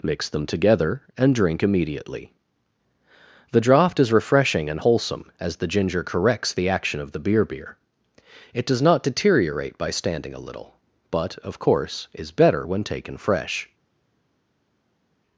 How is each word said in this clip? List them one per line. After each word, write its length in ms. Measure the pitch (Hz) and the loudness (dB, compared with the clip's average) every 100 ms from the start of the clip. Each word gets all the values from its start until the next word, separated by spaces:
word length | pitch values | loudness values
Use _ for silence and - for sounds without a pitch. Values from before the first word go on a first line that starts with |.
Mix 260 | 80 76 - | -2 -4 -4
them 160 | 76 | -6
together, 560 | 76 87 95 104 80 120 _ - | -4 0 4 4 2 -4 _ 0
and 180 | 131 | 2
drink 260 | 120 90 80 | 4 2 2
immediately. 680 | 101 98 78 71 - 62 - _ _ _ _ _ _ _ _ _ - _ _ | 2 2 0 -4 -10 -12 -14 _ _ _ _ _ _ _ _ _ -20 _ _
The 100 | 117 | 0
draught 380 | 113 135 175 - | 6 6 4 2
is 140 | 123 | 4
refreshing 560 | 110 - 139 131 92 76 | 4 4 2 4 -2 -2
and 100 | 78 | 0
wholesome, 540 | 120 117 - - - _ | 2 2 0 -10 -12 _
as 160 | 90 85 | -8 -4
the 100 | 87 | -2
ginger 360 | 98 95 87 | 0 0 -2
corrects 500 | - 92 104 107 - | -4 0 0 0 -4
the 160 | - 92 | -2 0
action 320 | 92 - 76 | -2 -2 -8
of 120 | 71 | -8
the 60 | - | -6
beer 260 | 95 107 | 0 2
beer. 320 | 95 69 - - _ _ _ _ _ - - | 0 -4 -14 -20 _ _ _ _ _ -20 -10
It 140 | 120 123 | -8 -2
does 140 | 123 | 2
not 220 | 151 165 | 4 4
deteriorate 760 | 143 - 208 160 82 71 67 - | 0 0 2 4 2 -2 -8 -6
by 140 | 80 | -6
standing 440 | - 98 80 67 | -4 -4 -4 -8
a 40 | 65 | -12
little, 400 | 64 58 - _ _ _ _ | -14 -14 -18 _ _ _ _
but, 260 | 82 87 - | -4 -4 -8
of 200 | 98 - | -14 -2
course, 480 | - 85 78 - - | 0 2 0 -10 -14
is 180 | - 78 | -14 -12
better 360 | - 165 80 | 2 4 4
when 180 | 76 95 | -4 -4
taken 340 | 104 69 - 69 | -4 -8 -8 -6
fresh. 520 | - 90 - - - _ _ _ _ _ _ _ _ _ _ _ _ _ _ _ _ | 0 0 -2 -8 -10 _ _ _ _ _ _ _ _ _ _ _ _ _ _ _ _